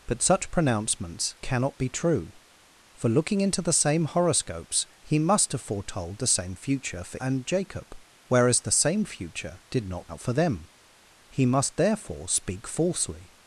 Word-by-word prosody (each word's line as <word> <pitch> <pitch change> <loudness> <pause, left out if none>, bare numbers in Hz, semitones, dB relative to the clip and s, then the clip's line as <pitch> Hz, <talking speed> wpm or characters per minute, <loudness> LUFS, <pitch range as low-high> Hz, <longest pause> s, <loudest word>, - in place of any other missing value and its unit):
But 120 0 -4
such 185 +8 +4
pronouncements 110 - 0
cannot 130 +2 -2
be 130 -1 -3
true. 160 0 -1 0.6
For 120 - -2
looking 160 - +1
into 195 -1 +1
the 170 -2 0
same 155 +3 +5
horoscopes, 150 - +1 0.2
he 150 - 0
must 175 +4 +4
have 140 - -4
foretold 100 -3 -8
the 130 - -3
same 95 -4 +3
future 130 -7 -4
for - - -12
And 130 0 -3
Jacob, 185 +3 -4 0.3
whereas 125 -2 +5
the 110 - -7
same 195 +8 +5
future 85 -6 -10
did 130 -6 -2
not 90 -1 -10
out - - -14
for 125 - -3
them. 125 - 0 0.6
He 135 - +1
must 130 +2 +2
therefore 210 - -1
speak 100 +2 -1
falsely. 150 - -2
130 Hz, 160 wpm, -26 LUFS, 105-165 Hz, 0.6 s, same